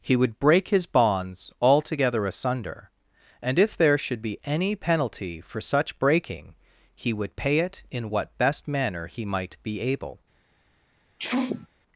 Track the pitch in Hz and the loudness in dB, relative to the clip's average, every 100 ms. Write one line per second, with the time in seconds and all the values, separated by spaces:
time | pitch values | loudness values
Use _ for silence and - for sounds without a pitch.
0 | - 127 123 110 143 175 - 196 175 131 | 2 2 2 2 4 4 4 -2 2 2
1 | 113 95 92 90 - _ 127 143 - 147 | 4 2 -4 -8 -10 _ 4 4 2 -2
2 | 127 117 98 - 127 127 95 - - _ | 0 0 -2 -2 -2 -4 -6 -12 -16 _
3 | _ _ _ _ 127 135 214 - 156 143 | _ _ _ _ -2 2 2 4 4 4
4 | - 117 110 101 - 156 185 208 - 165 | 0 -4 -4 -6 -4 -2 -2 -4 0 0
5 | 127 - 92 82 - 110 - 143 - - | 0 -4 -8 -8 -10 -6 0 0 -2 0
6 | 135 165 - 82 82 - _ _ _ _ | 2 2 0 -12 -14 -20 _ _ _ _
7 | 123 104 101 - 143 151 180 - - 127 | -4 -2 -4 -2 0 0 0 -8 -10 -8
8 | 110 104 - _ 127 147 - 143 120 87 | -2 -2 -4 _ 0 0 -4 -2 -2 -4
9 | 82 - 104 95 92 - 107 107 123 135 | -8 -8 -4 -4 -4 -8 -8 -4 -2 -4
10 | 71 62 _ _ _ _ _ _ _ _ | -6 -12 _ _ _ _ _ _ _ _
11 | _ _ - 254 - - - _ _ | _ _ -2 0 0 -4 -8 _ _